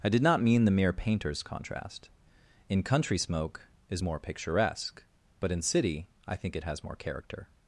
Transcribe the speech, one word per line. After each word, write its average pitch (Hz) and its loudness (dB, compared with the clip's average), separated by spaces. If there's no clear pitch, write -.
I - 2
did 113 4
not 165 4
mean 117 6
the 101 8
mere 95 6
painter's 98 -2
contrast. - -10
In 95 2
country 131 2
smoke 80 -4
is 90 -4
more 82 -2
picturesque, - -4
but 90 -2
in 85 -2
city 90 -2
I 101 -6
think 90 -6
it 78 -6
has 76 -8
more - -10
character." - -10